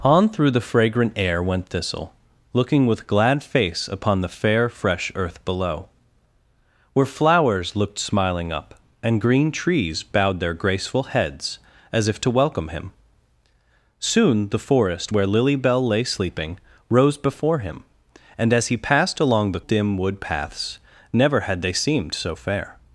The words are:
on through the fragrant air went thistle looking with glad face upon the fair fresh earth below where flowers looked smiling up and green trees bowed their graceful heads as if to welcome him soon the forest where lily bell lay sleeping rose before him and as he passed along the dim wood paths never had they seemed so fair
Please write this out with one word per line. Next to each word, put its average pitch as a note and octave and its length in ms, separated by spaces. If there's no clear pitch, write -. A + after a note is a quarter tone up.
on E3+ 260
through D3+ 200
the A#2+ 180
fragrant A2+ 480
air F2+ 280
went F#2 260
thistle D#2+ 460
looking B2+ 340
with A2 180
glad A#2+ 380
face F#2+ 440
upon G2 340
the F#2 80
fair A2 380
fresh F#2+ 460
earth F2+ 320
below F#2 440
where C3+ 120
flowers C3+ 720
looked G#2 240
smiling F2+ 520
up D2+ 220
and A#2 180
green C3 300
trees B2 500
bowed G2 380
their E2+ 160
graceful G2 480
heads D#2 560
as A2 140
if G#2+ 140
to C3 100
welcome A#2+ 380
him - 240
soon A2+ 500
the G#2+ 100
forest G#2 540
where G2+ 160
lily B2 300
bell B2+ 280
lay A2 200
sleeping E2+ 560
rose C3+ 280
before D3+ 420
him F2+ 240
and A2+ 160
as A#2 160
he B2 80
passed D3 420
along A2 320
the F2+ 100
dim G#2 380
wood G2 220
paths - 600
never B2+ 280
had F2+ 200
they F#2 120
seemed A#2 400
so - 220
fair - 400